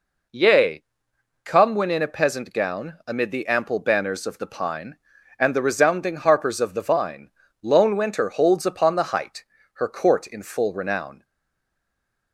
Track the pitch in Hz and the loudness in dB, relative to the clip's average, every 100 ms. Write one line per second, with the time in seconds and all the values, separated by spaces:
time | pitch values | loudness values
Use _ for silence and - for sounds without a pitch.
0 | _ _ _ 120 196 180 101 78 _ _ | _ _ _ 2 4 6 4 -2 _ _
1 | _ _ _ _ - 170 220 208 190 160 | _ _ _ _ 2 4 4 2 -2 -2
2 | 151 156 147 127 107 110 95 90 147 160 | -4 0 0 0 -6 -2 -2 -4 -10 -14
3 | - 120 117 131 - 120 113 113 117 104 | -8 -4 -4 -4 0 0 0 -4 0 0
4 | 98 95 107 - - - 90 80 98 151 | 0 -6 -8 -10 -14 -6 -6 -6 -12 -20
5 | _ _ _ - 131 131 131 120 151 180 | _ _ _ -2 0 2 -2 2 2 2
6 | 180 160 165 151 131 113 113 98 110 160 | -6 0 2 2 2 -2 -4 -4 -2 -2
7 | 95 69 69 _ _ _ 110 151 214 202 | -2 -10 -20 _ _ _ 2 4 4 0
8 | 214 208 101 - 165 185 185 180 160 175 | -4 -2 -4 0 2 2 -2 0 0 0
9 | 160 90 71 - _ _ _ - 117 - | -4 -4 -6 -16 _ _ _ -8 -8 0
10 | 185 123 - 113 92 - 110 92 95 101 | 2 2 -2 -16 -12 -4 -4 -4 -4 -4
11 | 71 69 _ _ _ _ _ _ _ _ | -6 -16 _ _ _ _ _ _ _ _
12 | _ _ _ | _ _ _